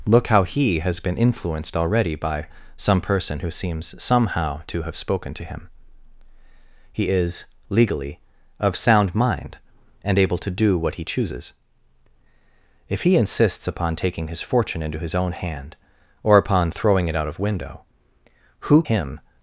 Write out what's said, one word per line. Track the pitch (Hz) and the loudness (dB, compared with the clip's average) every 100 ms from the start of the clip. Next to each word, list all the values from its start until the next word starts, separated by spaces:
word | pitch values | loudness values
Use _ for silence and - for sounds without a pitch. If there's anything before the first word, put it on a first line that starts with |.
Look | - 117 - | 6 4 6
how | 107 | 2
he | 92 143 131 82 | 2 0 0 2
has | 87 87 | 0 -2
been | 92 87 | -2 2
influenced | 120 120 87 78 - 82 | 2 2 -4 -4 -4 -2
already | 85 110 92 | 0 0 0
by | 76 80 76 - - - | -2 -4 -4 -8 -16 -20
some | - - 92 | -4 0 2
person | - 98 - 76 | 2 -2 0 -4
who | 87 | -4
seems | - 90 80 - - | -4 -4 -4 -6 -4
somehow | - 123 113 90 78 73 - | 0 2 2 -2 -4 -6 -8
to | 87 | -6
have | 76 | -6
spoken | - - 95 69 | -6 -2 -4 -4
to | 73 | -10
him. | 80 - - - - - - - - - - - - - - | -12 -12 -14 -20 -20 -20 -20 -20 -20 -20 -20 -20 -20 -20 -12
He | - 92 | -4 0
is, | 95 87 - - - - | 2 0 -2 -8 -20 -2
legally, | 101 113 76 69 76 _ _ _ _ | 2 2 0 -6 -10 _ _ _ _
of | 104 | 0
sound | - - 110 98 | 2 6 6 4
mind | 92 120 90 - - _ - _ _ | 2 0 -2 -8 -16 _ -20 _ _
and | 101 95 | 0 2
able | 92 87 | 2 0
to | - | -4
do | 92 110 90 | 0 2 2
what | 80 | 0
he | 78 | -4
chooses. | 80 - 98 62 - _ _ _ _ _ _ _ _ _ _ _ _ _ _ | -6 -4 -4 -4 -10 _ _ _ _ _ _ _ _ _ _ _ _ _ _
If | 98 | 0
he | 175 | 2
insists | 185 101 - 107 - - | 4 2 2 2 2 -6
upon | - 85 | -4 -4
taking | 82 92 87 78 | 0 -2 -4 -6
his | 82 | -6
fortune | - 123 113 82 | 0 0 0 -4
into | 78 76 | -6 -6
his | 80 | -4
own | 90 90 | -2 -2
hand, | 87 87 76 71 - _ _ _ _ | -4 -8 -8 -12 -18 _ _ _ _
or | 110 104 | 4 4
upon | - 95 85 | 6 2 2
throwing | - 110 95 85 | 0 2 2 2
it | |
out | 78 76 | -2 -4
of | 78 | -4
window, | 101 98 67 69 _ _ _ _ _ _ _ _ | -4 -4 -6 -14 _ _ _ _ _ _ _ _
who | - 147 | 4 4
him | 160 110 71 67 _ _ | 4 -2 -2 -8 _ _